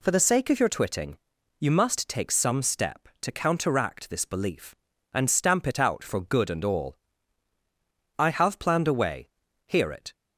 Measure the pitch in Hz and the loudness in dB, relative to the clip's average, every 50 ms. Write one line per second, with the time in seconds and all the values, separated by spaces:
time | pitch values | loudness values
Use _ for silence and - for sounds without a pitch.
0 | _ 190 175 185 - - 240 262 254 - 294 - 254 208 - - 113 - - 87 | _ 2 2 4 4 4 4 2 4 2 2 2 2 0 2 0 -2 -2 0 -6
1 | 76 71 71 _ _ _ _ _ _ _ _ _ 151 143 151 175 - - - - | -8 -8 -10 _ _ _ _ _ _ _ _ _ 0 2 4 4 4 2 0 -4
2 | - - - 123 92 - - - - 127 120 135 135 - - - 107 76 - - | -6 -6 -4 -6 -4 -2 -2 0 2 2 0 0 -2 -2 -2 -2 -2 -4 -4 -10
3 | _ _ _ _ - - - - - 156 170 165 - 175 135 135 120 95 - - | _ _ _ _ -10 -8 -8 -2 0 0 0 2 0 0 2 0 0 -2 -6 -12
4 | - - 87 87 - _ 95 95 98 98 80 - - - - _ _ _ _ _ | -12 -10 -6 -6 -4 _ -4 -4 -4 -4 -6 -8 -18 -20 -20 _ _ _ _ _
5 | _ _ - 131 135 127 - - - 185 185 180 - 139 - - 135 113 80 - | _ _ -4 -2 0 2 0 2 2 2 0 2 0 -4 -2 0 0 0 0 -4
6 | - - - 98 90 - - 107 104 87 85 80 90 101 98 82 69 67 - _ | -10 -6 -4 -6 -2 0 0 0 2 0 -2 -2 -2 -2 -2 -2 -4 -6 -12 _
7 | _ _ _ _ _ _ _ _ _ _ _ _ _ _ _ _ _ _ _ _ | _ _ _ _ _ _ _ _ _ _ _ _ _ _ _ _ _ _ _ _
8 | _ _ _ - 151 165 151 - 175 196 - _ - 175 165 170 165 156 139 120 | _ _ _ 0 0 0 2 2 2 2 2 _ -2 0 2 2 2 2 2 0
9 | 110 82 73 64 60 _ _ _ _ _ _ _ _ _ - 175 98 78 67 - | 0 -2 -2 -8 -14 _ _ _ _ _ _ _ _ _ 0 0 0 0 -4 -10
10 | _ - - _ _ _ _ | _ -18 -18 _ _ _ _